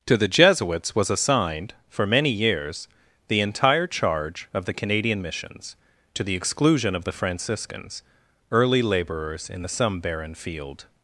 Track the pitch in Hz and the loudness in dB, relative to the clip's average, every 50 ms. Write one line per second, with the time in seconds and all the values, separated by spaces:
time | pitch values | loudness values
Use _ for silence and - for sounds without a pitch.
0 | _ - 131 104 104 95 - - 165 196 190 - 104 87 85 85 - - - 110 | _ 4 4 4 4 2 6 8 8 8 8 4 0 0 -2 -2 -4 0 0 0
1 | 101 - 104 - - - 139 120 95 82 78 78 90 - - _ _ _ - - | 2 2 0 0 2 2 2 2 2 0 -2 -6 -8 -10 -14 _ _ _ -4 -2
2 | 104 98 113 135 151 147 113 101 110 113 98 76 73 73 76 - - _ _ _ | 0 4 4 4 4 2 0 2 2 0 0 0 -4 -8 -10 -10 -14 _ _ _
3 | _ _ _ _ _ - 110 104 104 104 104 - - 131 143 165 175 170 - - | _ _ _ _ _ 0 2 2 2 0 0 2 2 4 4 2 0 -4 -4 -2
4 | - 92 80 78 76 78 87 - - _ - 98 92 - - - - 101 104 107 | 0 0 0 0 -2 -6 -8 -12 -16 _ -6 -4 -4 -4 -6 -6 -2 -2 -2 0
5 | 107 117 107 101 92 80 - - - - - - - - - _ _ _ _ _ | 0 0 -2 -2 -4 -8 -8 -10 -12 -14 -16 -18 -18 -18 -20 _ _ _ _ _
6 | _ _ _ - 104 98 95 90 - - - - 143 156 160 135 110 104 90 87 | _ _ _ -6 -4 -2 -2 -2 -2 -6 -2 2 2 4 4 4 0 -2 -2 -2
7 | 87 92 - - 104 92 90 85 - - 110 - - - - - - - - - | -4 -6 -4 -2 -2 -2 -2 -4 -4 -6 -6 -6 -6 -12 -12 -14 -14 -14 -16 -18
8 | _ _ _ _ _ _ _ _ _ _ 113 113 123 127 127 127 120 107 95 90 | _ _ _ _ _ _ _ _ _ _ 2 2 4 4 4 2 4 4 2 2
9 | 87 82 82 80 78 78 78 78 - - 92 90 85 90 - - 127 107 98 87 | 0 -2 -6 -6 -6 -6 -8 -10 -10 -10 -10 -8 -8 -8 -2 0 0 0 0 -2
10 | 82 87 82 80 80 80 80 - - 90 82 76 71 69 69 - - _ _ _ | -4 -4 -4 -4 -6 -10 -12 -10 -10 -10 -8 -8 -10 -10 -12 -14 -18 _ _ _